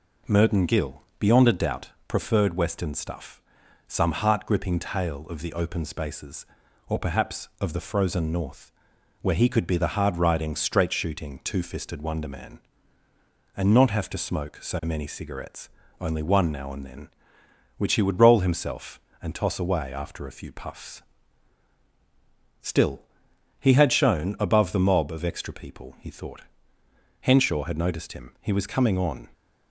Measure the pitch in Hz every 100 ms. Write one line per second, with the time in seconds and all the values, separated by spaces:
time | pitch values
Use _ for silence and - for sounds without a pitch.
0 | _ _ - 104 110 98 87 113 69 -
1 | _ _ 101 120 127 90 80 64 - _
2 | _ 98 - 107 101 87 85 - 80 71
3 | - - - - _ _ _ _ _ -
4 | 87 78 107 107 - 101 92 87 - 98
5 | 90 71 82 80 82 85 82 87 76 -
6 | 78 - 69 - - _ _ _ - 110
7 | 92 92 - - - _ 92 85 - 104
8 | 95 87 80 85 73 - - _ _ _
9 | _ _ 95 85 123 - 85 87 85 -
10 | 101 87 85 82 78 76 - 104 90 -
11 | 85 76 73 71 - 95 85 76 - 78
12 | 78 80 76 67 62 58 _ _ _ _
13 | _ _ _ _ _ - 95 113 127 104
14 | - - - 82 73 - - 87 82 78
15 | 73 - 76 69 - - - _ _ _
16 | 85 78 78 98 87 71 69 69 67 64
17 | - _ _ _ _ _ _ _ 101 -
18 | 98 92 113 117 90 85 78 64 - -
19 | _ _ 85 - 101 - 87 87 67 65
20 | 71 - 71 - 71 - - - - -
21 | _ _ _ _ _ _ _ _ _ _
22 | _ _ _ _ _ _ - - 90 -
23 | _ _ _ _ _ _ 135 131 143 -
24 | 135 82 85 101 98 98 87 98 95 92
25 | 78 82 85 - - - 73 - 65 -
26 | 80 - 73 - - _ _ _ _ _
27 | _ _ - 131 - 78 73 80 87 76
28 | - - 62 _ - 98 - - 123 92
29 | 87 62 57 _ _ _ _